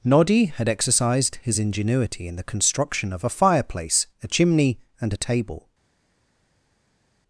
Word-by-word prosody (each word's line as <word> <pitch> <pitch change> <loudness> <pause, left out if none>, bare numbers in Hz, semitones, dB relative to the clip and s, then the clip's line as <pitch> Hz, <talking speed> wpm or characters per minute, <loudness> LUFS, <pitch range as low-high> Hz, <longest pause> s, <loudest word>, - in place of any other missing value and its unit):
Noddy 170 - +5
had 135 - -6
exercised 120 +3 +2
his 115 -4 0
ingenuity 105 -1 -3
in 85 - -11
the 90 - -10
construction 105 +1 0
of 90 - -11
a 120 - -1
fireplace, 120 - +1 0.2
a - - -9
chimney, 155 -9 +2 0.2
and 110 -3 -4
a - - -3
table. 120 0 -5
120 Hz, 130 wpm, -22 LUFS, 105-140 Hz, 0.2 s, Noddy